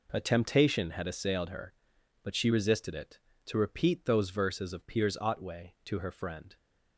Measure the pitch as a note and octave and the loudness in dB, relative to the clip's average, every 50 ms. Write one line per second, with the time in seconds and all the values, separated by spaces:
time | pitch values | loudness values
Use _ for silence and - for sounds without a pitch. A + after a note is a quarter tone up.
0 | _ - - A2 - - A#2+ A#2+ A2+ - - C3+ D3 C#3+ - - F#2 E2 - G2 | _ -4 -6 -4 2 4 4 4 4 4 6 6 6 6 4 0 -2 -4 -4 -6
1 | F2 F2 - - - G2 F#2+ F#2 F2 F2 F#2+ - - - _ _ _ _ _ _ | -6 -6 -6 -4 -2 -2 0 0 -2 -4 -6 -10 -12 -12 _ _ _ _ _ _
2 | _ _ _ _ _ G#2 - - - A#2 A2+ A2+ G2 G#2 A2 - - - D#2+ D#2 | _ _ _ _ _ -6 -4 0 2 4 4 4 4 2 2 2 0 -8 -10 -10
3 | - _ - _ _ _ _ _ _ - - A2 G#2 - _ - - F3 F3 - | -12 _ -18 _ _ _ _ _ _ -4 0 0 0 0 _ 2 2 2 2 2
4 | _ - A#2 A2 G2+ F#2 F#2 G#2 G2 F#2+ - - F#2+ F2+ F#2 E2+ _ - - A#2 | _ 2 2 2 2 0 -2 -2 -2 -2 -2 -4 -8 -8 -8 -10 _ -4 0 0
5 | G#2+ G2+ F#2 - G#2 A2 A2 - F#2 F2+ E2 E2+ F2 F2 _ _ _ - G#2 F2+ | 0 0 0 0 -2 -2 -2 -2 -8 -12 -12 -12 -14 -18 _ _ _ -6 -6 -4
6 | E2+ F2+ - _ - F2 E2 D#2 D2+ - - _ _ _ _ _ _ _ _ | -4 -6 -8 _ -8 -8 -8 -10 -14 -18 -20 _ _ _ _ _ _ _ _